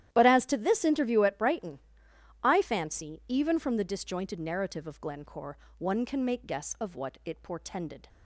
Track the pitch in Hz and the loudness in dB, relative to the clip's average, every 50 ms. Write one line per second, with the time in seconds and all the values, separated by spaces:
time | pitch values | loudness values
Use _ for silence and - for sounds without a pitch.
0 | _ _ _ 233 233 247 254 262 - - 285 226 214 339 453 - - 320 311 311 | _ _ _ 6 8 8 8 6 4 2 -2 0 2 2 2 4 4 2 2 2
1 | 285 220 233 214 202 196 202 - 214 247 339 - - 170 139 - _ _ _ _ | 2 2 4 4 4 4 2 2 0 0 0 -2 -6 -12 -12 -12 _ _ _ _
2 | _ _ _ _ _ - - _ - 247 311 392 403 - 233 190 156 156 - - | _ _ _ _ _ -20 -14 _ 2 4 4 4 2 2 -2 -2 -2 -4 -8 -10
3 | 165 151 156 - - - 254 269 294 311 330 320 - 254 240 220 196 170 196 185 | -10 -12 -14 -16 -8 -2 0 0 2 2 0 0 0 -2 -2 -2 -2 -4 -4 -8
4 | - - 190 180 190 - 202 170 156 160 170 190 196 180 - 165 151 165 147 - | -6 -6 -6 -6 -6 -6 -6 -6 -4 -4 -2 -2 -4 -4 -6 -8 -10 -10 -14 -10
5 | - 156 143 143 147 - - 151 143 143 143 _ - - - - 156 185 190 226 | -10 -10 -8 -10 -14 -14 -12 -12 -12 -12 -14 _ -20 -20 -14 -6 -2 -2 0 0
6 | 247 - 277 277 254 247 247 240 - - 143 139 156 - - _ 226 190 175 135 | -2 -2 -2 -2 0 -2 -2 -4 -4 -8 -8 -6 -6 -10 -8 _ -8 -8 -6 -8
7 | 135 131 - - _ 165 156 - - - 175 160 - - - 185 175 147 139 - | -8 -8 -8 -10 _ -10 -10 -10 -10 -10 -10 -10 -10 -10 -8 -8 -8 -8 -10 -14
8 | - _ - _ _ | -18 _ -20 _ _